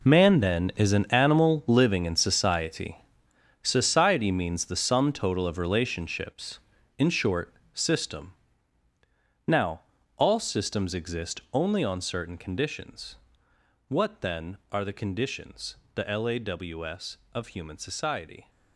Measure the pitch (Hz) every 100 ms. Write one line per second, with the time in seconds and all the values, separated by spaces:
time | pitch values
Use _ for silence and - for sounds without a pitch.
0 | 131 160 196 180 98 85 92 - 104 104
1 | - 123 139 156 160 156 131 120 127 92
2 | 85 82 101 - 101 85 80 - - -
3 | _ _ _ _ _ _ - 131 - 160
4 | 185 170 104 92 87 85 - 90 - 123
5 | 143 139 95 90 87 82 87 107 123 -
6 | 82 - - - - - _ _ _ -
7 | 156 175 110 87 85 _ _ - - 160
8 | - 80 82 _ _ _ _ _ _ _
9 | _ _ _ _ - 160 92 80 _ _
10 | _ - 170 220 - 110 98 107 92 90
11 | 82 85 85 - _ 131 185 208 117 92
12 | - 90 85 87 - 92 147 - - -
13 | - - _ _ _ _ _ _ _ 143
14 | 208 214 95 82 82 98 _ 101 98 98
15 | 101 95 135 - 80 - - - _ -
16 | - 107 117 120 104 87 90 82 80 78
17 | - - _ 117 113 - 160 156 - -
18 | 156 123 80 - _ _ _